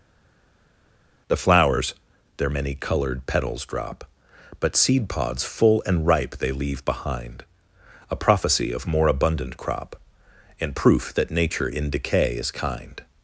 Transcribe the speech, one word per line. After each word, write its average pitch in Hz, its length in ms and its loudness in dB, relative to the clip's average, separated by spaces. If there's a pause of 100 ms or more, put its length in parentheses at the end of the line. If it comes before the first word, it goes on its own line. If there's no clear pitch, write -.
(1300)
The 78 100 2
flowers 73 580 4 (420)
their 71 140 0
many 71 260 -2
colored 69 520 -2
petals 58 380 -2
drop; - 380 -8 (560)
But - 160 -2
seed 131 320 2
pods 60 380 -4
full 110 400 4
and 82 200 2
ripe 76 340 2
they 65 120 -2
leave 69 320 -4
behind, 60 640 -6 (640)
A - 60 -2
prophecy 73 560 2
of 60 120 -6
more 80 220 2
abundant 69 500 0
crop, - 400 -8 (640)
And 71 160 -4
proof - 420 4
that 76 140 0
nature 80 380 0
in 71 220 -4
decay 69 460 0
is 58 140 -6
kind. 58 520 -8 (220)